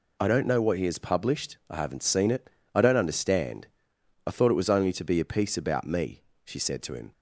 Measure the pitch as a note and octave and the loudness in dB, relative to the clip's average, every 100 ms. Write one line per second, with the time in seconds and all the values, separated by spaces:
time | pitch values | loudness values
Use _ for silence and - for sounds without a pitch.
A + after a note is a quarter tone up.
0 | _ _ G2 B2 B2 B2 A2 F#2 F2+ E2 | _ _ 2 2 2 2 2 0 -2 -4
1 | - F2+ A2 D3 - - _ E2 D2+ C2+ | -2 -2 0 -2 -6 -16 _ -6 -6 -4
2 | - F#2+ G#2 B2+ - _ _ G#2 A#2+ B2+ | 0 2 2 0 -6 _ _ 4 4 4
3 | F2 - - F#2+ C2 G#1+ - _ _ _ | 0 -2 0 0 0 -10 -16 _ _ _
4 | _ _ - - B2 F2+ F#2+ G2+ F#2+ - | _ _ -12 2 2 4 2 2 2 -2
5 | E2+ E2+ D#2 G#2+ G#2 - D#2+ C#2+ - F2 | 0 0 0 -2 -2 -2 -2 -4 -2 -4
6 | C#2+ - _ _ - - - C#2 - B1 | -4 -8 _ _ -16 -8 -6 -6 -8 -10
7 | A1 _ | -12 _